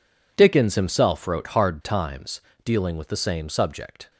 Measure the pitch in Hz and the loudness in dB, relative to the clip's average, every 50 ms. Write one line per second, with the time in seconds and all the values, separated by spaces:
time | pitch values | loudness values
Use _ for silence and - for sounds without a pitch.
0 | _ _ _ _ _ _ _ - 202 196 - 147 120 104 - 107 95 87 - - | _ _ _ _ _ _ _ 6 6 8 8 4 2 4 2 0 -2 0 2 2
1 | 127 98 85 - - 95 85 78 - - - 117 104 92 82 73 _ - 107 98 | 2 2 2 -2 -4 -4 -4 -4 -6 -2 0 2 2 2 -2 -6 _ -4 -2 -2
2 | 82 73 67 65 - - - - _ _ _ _ _ 120 113 107 92 87 82 80 | -2 -4 -8 -12 -12 -14 -16 -16 _ _ _ _ _ -2 -2 0 0 -2 -4 -6
3 | 76 _ 104 - - 104 87 80 78 78 - - 104 80 71 - - - _ - | -8 _ -8 -6 -4 -4 -4 -4 -6 -6 -2 -2 -2 -2 -2 -12 -16 -16 _ -20
4 | - _ _ | -20 _ _